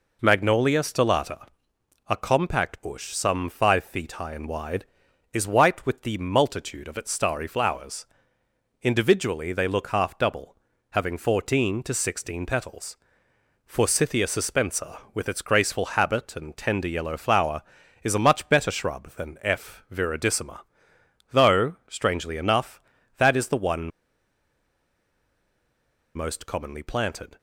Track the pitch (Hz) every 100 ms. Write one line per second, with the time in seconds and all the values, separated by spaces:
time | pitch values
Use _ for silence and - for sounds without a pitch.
0 | _ _ 110 101 104 110 135 147 147 -
1 | 117 85 71 - - _ _ _ _ _
2 | - 107 - 131 175 139 85 - 80 67
3 | - - 107 92 90 - 107 92 - 92
4 | 80 - 82 78 78 80 78 92 - _
5 | _ _ _ 113 101 107 165 - - -
6 | 120 104 90 107 143 92 - 71 76 78
7 | - - 92 73 80 123 113 65 67 -
8 | - _ _ _ _ _ _ _ 131 117
9 | 117 190 120 80 80 92 92 98 - 104
10 | 90 - 117 - - _ _ _ _ 104
11 | 90 87 - 101 - 135 110 107 127 123
12 | - - - 87 90 127 - - - -
13 | _ _ _ _ _ _ _ - 107 -
14 | 151 123 98 - - 135 127 - - -
15 | - 107 98 98 - 107 98 - 95 -
16 | 92 113 - - 78 - - 101 90 85
17 | 80 78 - 107 80 76 _ - _ _
18 | 117 101 123 156 - 147 - - 90 67
19 | - - 78 78 101 92 - - _ 92
20 | 87 80 110 - 73 - - _ _ _
21 | _ _ _ 127 123 92 127 170 _ -
22 | 101 87 80 80 95 110 - - _ _
23 | _ _ 131 131 120 131 92 82 82 _
24 | _ _ _ _ _ _ _ _ _ _
25 | _ _ _ _ _ _ _ _ _ _
26 | _ 80 80 - - 85 71 73 - 120
27 | 107 - - -